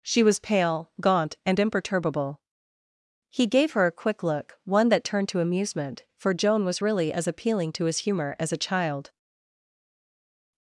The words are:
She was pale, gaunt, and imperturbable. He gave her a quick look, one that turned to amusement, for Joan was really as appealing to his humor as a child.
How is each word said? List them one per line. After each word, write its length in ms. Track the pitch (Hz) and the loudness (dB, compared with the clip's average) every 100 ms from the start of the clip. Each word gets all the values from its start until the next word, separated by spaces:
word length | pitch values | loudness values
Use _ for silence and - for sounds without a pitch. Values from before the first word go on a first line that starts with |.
She 220 | - 240 | 0 4
was 160 | 214 196 | 4 2
pale, 520 | - 208 175 160 165 - | 0 0 2 -2 -8 -2
gaunt, 380 | 190 185 156 - | 2 2 0 -4
and 140 | - 185 | -2 0
imperturbable. 800 | 214 202 - 185 165 147 139 143 _ _ _ _ _ _ _ _ _ | 2 -2 -2 -2 -2 -2 -4 -8 _ _ _ _ _ _ _ _ _
He 160 | - | 0
gave 280 | 233 254 311 | 4 4 2
her 120 | 233 | 2
a 60 | 180 | 0
quick 320 | - 220 208 | 0 -4 -2
look, 360 | 170 147 - - | -2 -2 -6 -18
one 240 | - 202 233 | 0 2 4
that 140 | 196 | 2
turned 260 | - 202 196 | 0 -4 -2
to 100 | 185 | -2
amusement, 640 | 170 180 202 165 139 120 _ _ | 0 -2 -4 -6 -8 -10 _ _
for 160 | 196 | -2
Joan 320 | 180 208 220 | 2 2 2
was 180 | 185 175 | 0 -2
really 300 | 208 208 156 | -2 0 0
as 160 | - 170 | -2 -4
appealing 460 | 160 226 220 160 | -2 -2 0 -2
to 100 | - | -2
his 160 | 165 160 | -2 -2
humor 360 | - 190 143 - | -2 -2 -4 -4
as 120 | 160 | -6
a 60 | 160 | -4
child. 540 | - 185 165 143 - _ _ _ _ _ _ _ _ _ _ _ _ _ _ _ | -2 -2 -2 -4 -10 _ _ _ _ _ _ _ _ _ _ _ _ _ _ _